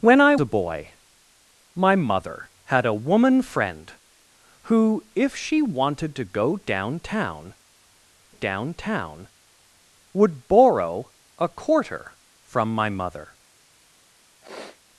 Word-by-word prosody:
When 240 +4 +8
I 290 0 +8
a - - +2
boy - - -4 0.8
my 190 +2 +4
mother 110 - -3 0.2
had 130 -2 +2
a 115 - +1
woman 215 - +4
friend 90 - -5 0.8
who, 220 -1 +3
if 275 -1 0
she 310 0 -1
wanted 150 - -2
to 130 -2 -6
go 105 - -1
downtown 120 - -5 0.7
downtown, 115 - -6 0.8
would 175 -10 +1
borrow 245 +6 +4 0.3
a - - 0
quarter 310 -1 -2 0.2
from 110 -2 -2
my 110 -1 0
mother. 90 -3 -9
155 Hz, 100 wpm, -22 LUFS, -, 0.8 s, When